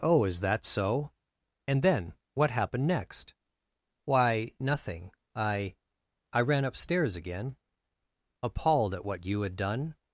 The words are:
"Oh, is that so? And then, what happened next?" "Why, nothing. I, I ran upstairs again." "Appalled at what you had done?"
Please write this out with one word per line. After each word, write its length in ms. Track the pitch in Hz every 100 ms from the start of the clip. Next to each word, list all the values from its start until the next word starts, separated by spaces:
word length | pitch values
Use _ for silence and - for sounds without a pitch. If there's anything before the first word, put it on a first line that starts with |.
"Oh, 200 | 156 165
is 160 | 98 87
that 260 | 95 110
so? 460 | - - 98 131 147 _ _ _ _ _ -
And 160 | 139
then, 320 | 170 135 87 - _
what 160 | - 147
happened 380 | 117 101 123 151
next?" 480 | 165 - - - _ _ _ _ _ _ _
"Why, 500 | - 131 120 113 113 _
nothing. 540 | 135 143 - 85 90 _ _ 110
I, 400 | 107 101 98 - _ _ _ _ _
I 80 | 120
ran 240 | 120 143
upstairs 540 | 135 - - 180 143 87
again." 400 | 82 87 127 131 _ _ _ _ _ _ _ _
"Appalled 520 | 120 - 160 151 104
at 100 | 92
what 220 | 101 92 92
you 160 | 104
had 160 | 101 92
done?" 380 | 98 117 156 - _